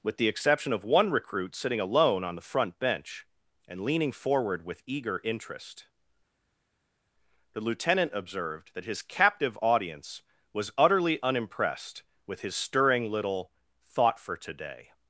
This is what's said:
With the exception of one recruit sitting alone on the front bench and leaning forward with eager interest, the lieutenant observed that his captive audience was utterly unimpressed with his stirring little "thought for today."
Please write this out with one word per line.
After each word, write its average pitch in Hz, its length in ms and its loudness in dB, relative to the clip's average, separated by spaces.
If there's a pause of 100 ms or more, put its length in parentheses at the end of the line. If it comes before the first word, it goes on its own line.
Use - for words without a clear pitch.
With 107 140 -2
the 117 100 4
exception 147 460 2
of 98 100 -2
one 175 280 4
recruit 98 440 -2
sitting 123 240 -2
alone 104 440 2
on 87 120 -4
the 85 60 -10
front 113 380 -4
bench 110 480 -4 (400)
and 90 140 -10
leaning 147 300 0
forward 110 540 -2
with 85 220 -8
eager 117 380 -4
interest, - 640 -8 (1700)
the 110 80 -6
lieutenant 165 520 0
observed 90 600 -6
that 92 100 -10
his 104 160 -6
captive 147 600 2
audience 98 600 0 (320)
was 104 240 -4
utterly 170 460 4
unimpressed 117 800 -2 (240)
with 95 140 -8
his 95 140 -6
stirring 127 560 2
little 98 400 -2 (340)
"thought 117 340 2
for - 160 -8
today." 71 560 -12 (200)